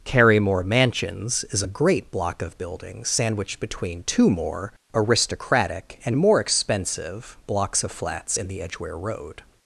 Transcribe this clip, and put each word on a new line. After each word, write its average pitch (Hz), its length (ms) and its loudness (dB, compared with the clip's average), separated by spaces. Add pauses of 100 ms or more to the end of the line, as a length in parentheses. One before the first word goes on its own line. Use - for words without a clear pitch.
Carrymore 107 600 6
Mansions 104 880 0
is 98 120 0
a 92 60 -4
great 143 440 0
block 87 300 -4
of 85 160 -8
buildings 92 520 -10
sandwiched 110 500 -2
between 87 460 -6
two 240 260 4
more 85 420 -2 (220)
aristocratic 110 1080 0
and 120 120 0
more 180 240 4
expensive 95 960 -4 (100)
blocks 98 360 -2
of 95 80 -6
flats - 480 -6
in 101 100 -4
the 95 140 -8
Edgware 82 380 -8
Road. 87 440 -8 (220)